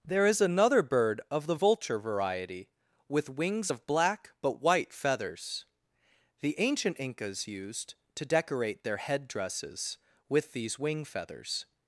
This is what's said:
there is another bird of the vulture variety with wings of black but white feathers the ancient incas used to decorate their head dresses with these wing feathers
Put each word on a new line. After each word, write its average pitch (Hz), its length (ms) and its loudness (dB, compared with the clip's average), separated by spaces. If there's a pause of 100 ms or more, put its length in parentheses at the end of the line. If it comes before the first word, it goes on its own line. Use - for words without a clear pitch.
there 190 220 4
is 208 160 4
another 202 400 6
bird 117 480 2
of 151 180 -2
the 165 80 0
vulture 170 460 2
variety 95 720 -4 (380)
with 143 200 0
wings 185 420 -2
of 120 180 -4
black 170 540 0
but 139 200 -2
white 170 320 2
feathers 113 720 -4 (760)
the 147 180 -2
ancient 226 400 0
incas 110 480 -6
used 101 480 -8 (200)
to 151 100 -8
decorate 127 580 0
their 104 160 -2
head 143 280 -4
dresses - 720 -8 (300)
with 147 240 2
these 117 280 -6
wing 151 260 -4
feathers - 600 -8 (220)